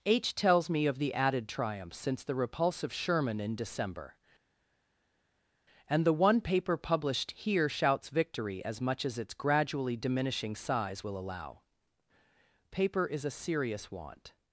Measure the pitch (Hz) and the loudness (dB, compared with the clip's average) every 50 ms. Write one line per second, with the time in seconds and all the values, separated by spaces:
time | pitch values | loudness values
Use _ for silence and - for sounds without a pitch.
0 | _ 202 226 247 - - - - - 196 180 175 160 - 170 151 151 147 131 131 | _ 4 4 4 2 -2 -4 2 6 6 6 6 4 2 0 2 2 2 2 0
1 | 147 139 - 123 135 135 131 127 110 - - - 123 110 104 101 92 85 - - | -2 -2 0 2 2 2 2 2 -2 -4 -4 -2 -2 -2 -2 -6 -8 -10 -12 -6
2 | - 139 131 131 - - 135 131 123 120 - - 165 180 - - - 143 - - | -2 -2 -2 -2 -4 -4 -2 -2 -2 -2 0 0 0 0 0 -2 -6 -6 -6 -4
3 | - - 175 160 143 120 107 107 104 107 113 104 113 - - - 113 98 87 82 | -2 0 2 2 2 0 -2 -2 -2 -4 -2 -4 -6 -6 -4 -4 -4 -4 -4 -10
4 | 73 65 - _ _ _ _ _ _ _ _ _ _ _ _ _ _ _ _ _ | -12 -14 -18 _ _ _ _ _ _ _ _ _ _ _ _ _ _ _ _ _
5 | _ _ _ _ _ _ _ _ _ _ _ _ _ _ _ - _ - 147 160 | _ _ _ _ _ _ _ _ _ _ _ _ _ _ _ -20 _ 0 0 4
6 | 165 165 160 151 180 196 220 233 - 160 190 185 180 - 170 - - - 165 160 | 4 4 6 6 6 6 6 4 2 2 0 0 2 0 -2 -2 2 0 0 2
7 | 147 139 127 - - - - - - 214 202 175 156 143 - - 165 143 135 - | 2 -2 -2 -2 -4 -6 -10 -6 -2 0 2 2 2 2 2 2 4 4 4 2
8 | - - 135 160 160 _ - - 110 104 95 92 - 104 110 104 127 127 131 - | -2 -2 0 0 0 _ -4 -6 -4 -4 -6 -4 -6 -6 -4 -2 -2 -2 -2 0
9 | - 139 110 120 110 - - - - 143 147 151 151 143 - 143 131 127 120 113 | -2 -4 -4 -4 -8 -8 -10 -4 0 2 4 4 2 0 -2 -4 -2 -2 -4 -2
10 | - 127 127 131 131 135 123 - - 107 107 - - - 135 117 104 98 98 - | -2 0 0 0 0 -2 -2 -4 -4 -6 -6 -6 -4 -2 -2 -2 -2 -4 -6 -8
11 | - 104 98 95 92 95 92 87 80 69 58 - _ _ _ _ _ _ _ _ | -8 -8 -6 -6 -6 -6 -8 -8 -10 -12 -14 -16 _ _ _ _ _ _ _ _
12 | _ _ _ _ _ _ _ _ _ _ _ _ _ _ - - 190 196 - 190 | _ _ _ _ _ _ _ _ _ _ _ _ _ _ 0 0 0 2 2 0
13 | 180 - 143 147 135 143 - - - - 165 151 135 117 104 101 - - 98 90 | 0 0 -2 -2 -4 -4 -4 -4 -4 -2 0 0 0 0 -2 -4 -6 -10 -10 -10
14 | 78 69 - - _ - _ _ _ _ | -10 -12 -14 -16 _ -20 _ _ _ _